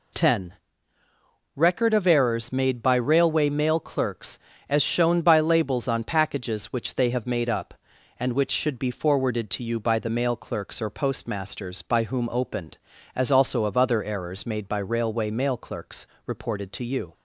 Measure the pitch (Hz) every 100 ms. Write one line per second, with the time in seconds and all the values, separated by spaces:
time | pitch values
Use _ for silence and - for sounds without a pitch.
0 | _ - 160 110 90 - _ _ _ _
1 | _ _ _ _ _ - 165 - 226 214
2 | 180 151 123 117 - 131 131 123 131 127
3 | 120 160 170 156 147 147 156 165 - -
4 | 113 95 - - _ - - 147 - -
5 | 165 175 160 160 156 165 139 127 120 117
6 | 113 160 156 139 120 110 - 123 - -
7 | 123 123 110 120 120 104 - - _ _
8 | _ _ 127 120 139 - 156 127 127 -
9 | 156 139 131 117 110 - 117 117 117 113
10 | 110 117 120 120 - 110 98 - 107 -
11 | 139 131 - 101 95 - 92 92 - 117
12 | 107 127 120 120 127 104 82 - _ -
13 | - - 123 135 135 123 107 110 127 113
14 | 90 104 87 92 117 107 101 104 98 117
15 | 117 110 107 110 139 123 - 90 - -
16 | - _ - 117 - 104 98 - 120 131
17 | 87 _